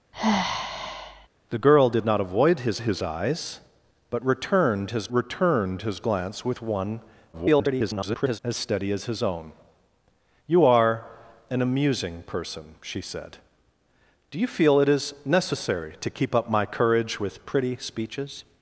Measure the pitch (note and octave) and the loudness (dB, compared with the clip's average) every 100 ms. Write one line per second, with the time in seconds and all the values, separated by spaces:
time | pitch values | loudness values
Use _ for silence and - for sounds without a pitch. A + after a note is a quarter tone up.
0 | _ - G#3+ G3 F3+ - - - - - | _ -4 0 0 -2 -6 -8 -10 -12 -14
1 | - - - _ _ A#2 C3+ D3 B2+ A2+ | -16 -20 -20 _ _ 2 6 6 6 4
2 | G#2+ G#2 F#2 F#2+ D3 E3+ A#2+ F#2+ A2+ F#2 | 2 0 0 2 2 2 -2 -2 -2 -2
3 | F2+ D#2+ G#2 E3 - - - _ _ _ | -4 -4 -4 -4 -8 -14 -20 _ _ _
4 | _ A#2+ B2+ B2+ - G3 C#3+ G2+ G2+ A#2 | _ -4 0 -2 2 2 2 0 -2 -6
5 | G2 B2 A#2+ - F3+ C3+ F#2+ F#2 G#2+ F#2 | -2 -2 -2 0 2 2 0 -4 -4 -4
6 | A#2+ G2 F#2 G#2+ A#2+ B2 A2 G2+ F#2+ A2 | -2 0 -2 -6 -6 -4 -4 -2 -4 -6
7 | - - _ E3 E3 D3 C#3 C3 G3 G#2 | -12 -20 _ -2 4 4 4 0 -2 -2
8 | F#2+ A2 C3+ A2 A#2+ A2+ - G2+ G2 G2+ | -4 -2 -2 -2 -6 -6 -4 -2 -2 -4
9 | - G#2+ A2+ E2+ D#2+ - _ _ _ _ | -4 -4 -4 -4 -10 -20 _ _ _ _
10 | _ _ _ _ - F3 C#3+ A#2+ A2+ A2+ | _ _ _ _ 2 6 8 8 4 0
11 | - - - - _ B2+ B2+ C3 C#3+ A#2+ | -8 -20 -20 -20 _ -2 0 2 0 0
12 | F2+ E2+ - F#2 D#2+ E2 D#2 D#2 - G2+ | -4 -10 -8 -8 -6 -12 -16 -18 -10 -10
13 | - E2 - - _ _ _ _ _ _ | -8 -12 -12 -20 _ _ _ _ _ _
14 | _ _ _ D3+ B3 - D#3 C#3+ C#3+ C#3+ | _ _ _ -4 -4 4 6 6 6 2
15 | - - C3+ F3+ - C3+ - F2+ D#2 - | 0 -10 0 0 2 -4 -2 -4 -6 -8
16 | - - C3 A#2+ A2+ A2 G2+ - A#2 A2+ | -8 -4 0 0 2 0 0 0 2 2
17 | A2+ - G2+ - - C#3 B2+ B2 - A#2+ | 0 -4 -6 -6 -4 -2 -2 -6 -8 -8
18 | A2+ - C#3 - - _ | -8 -8 -10 -12 -20 _